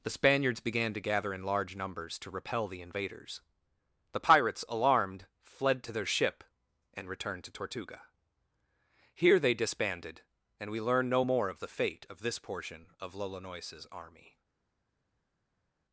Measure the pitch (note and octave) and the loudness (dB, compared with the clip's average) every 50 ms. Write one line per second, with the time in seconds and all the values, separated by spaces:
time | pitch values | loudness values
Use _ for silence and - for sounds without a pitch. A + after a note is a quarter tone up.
0 | _ A2 - - - C#3 C#3 C#3 C#3+ B2+ A#2 - _ A#2 A2 A#2 A#2 A2+ G#2 G#2 | _ -6 -2 4 6 6 6 6 4 2 0 0 _ -2 0 0 0 0 -2 -2
1 | F#2+ G#2+ G#2 G#2 G2 G2+ F#2+ F#2+ F#2+ F#2+ G2 G2+ G2 F2 F#2+ G2 F#2+ F#2+ F2 E2+ | 0 0 0 2 0 -2 -6 -4 -2 0 0 0 0 -2 -6 -6 -6 -6 -6 -8
2 | E2 E2+ - - - G2 F2+ F#2+ - - B2 A#2 G#2+ F#2 F#2+ F2+ F2+ F2 G#2+ G2+ | -10 -10 -10 -12 -12 -8 -8 -8 -6 -4 -4 -2 -2 -4 -6 -10 -12 -8 -6 -6
3 | G2+ F#2 - - - - - - _ _ _ _ _ _ _ _ _ _ _ _ | -6 -4 -8 -12 -14 -14 -16 -16 _ _ _ _ _ _ _ _ _ _ _ _
4 | _ _ - G#2+ - - D#3+ D3+ B2 A2 - - - - A#2 A2 A#2 C#3 C3+ A#2 | _ _ -8 0 8 8 8 8 8 4 0 -2 -8 -6 -2 2 4 6 6 6
5 | G2+ F#2+ F#2+ F#2 - _ _ _ _ - - - C3+ C3+ C3 C3 - - G#2 A2 | 4 0 -6 -12 -16 _ _ _ _ -20 -10 0 0 0 2 0 -4 -6 -4 -4
6 | G2 - - - C3+ G#2 - _ - _ _ _ _ _ _ _ _ _ _ - | -2 0 2 2 2 0 0 _ -20 _ _ _ _ _ _ _ _ _ _ -12
7 | F#2+ F2+ F#2+ - - G#2 F#2+ F2+ - - - - G2+ - - B2 F#2+ - F2+ E2+ | -8 -8 -8 -6 -6 -6 -6 -6 -10 -14 -8 -8 -8 -6 -6 -8 -8 -8 -14 -16
8 | - _ _ _ _ _ _ _ _ _ _ _ _ _ _ _ _ _ _ _ | -18 _ _ _ _ _ _ _ _ _ _ _ _ _ _ _ _ _ _ _
9 | _ _ _ - E3 F#3 G#3 F3+ C#3+ B2+ A#2 G#2+ A2+ - - - A2+ G2+ F#2 E2+ | _ _ _ 4 6 6 6 8 6 4 2 2 0 -2 0 -2 -2 -2 -2 -6
10 | E2 E2 E2 - _ _ _ _ _ _ _ _ G#2 G#2 G#2+ A2+ A2 A#2+ B2+ B2+ | -8 -12 -14 -14 _ _ _ _ _ _ _ _ -8 -6 -6 -4 0 2 2 2
11 | B2+ B2 B2+ B2+ C3 B2+ C3 B2 G#2 F#2+ E2+ - G2+ - - - B2+ G2+ D#2+ - | 2 2 2 2 2 4 2 2 2 0 -2 -6 -10 -10 -2 -2 -2 -2 -2 -6
12 | - - G2+ - G#2 A#2 A2+ - - - G2 F2+ - - E2+ D#2+ E2 E2+ _ _ | -16 -18 -16 -6 -4 -4 -4 -4 -8 -8 -8 -8 -8 -10 -12 -14 -16 -20 _ _
13 | F#2+ F2+ F2 G2 G2+ F#2+ F#2+ F#2 F#2 F#2 F2+ F2 - - - D#2 D#2 - - F2+ | -12 -10 -6 -6 -6 -6 -6 -8 -10 -10 -10 -10 -10 -12 -14 -14 -16 -14 -14 -14
14 | E2+ E2 E2+ D#2+ - - _ _ _ _ _ _ _ _ _ _ _ _ _ _ | -14 -16 -18 -20 -20 -20 _ _ _ _ _ _ _ _ _ _ _ _ _ _
15 | _ _ _ _ _ _ _ _ _ _ _ _ _ _ _ _ _ _ | _ _ _ _ _ _ _ _ _ _ _ _ _ _ _ _ _ _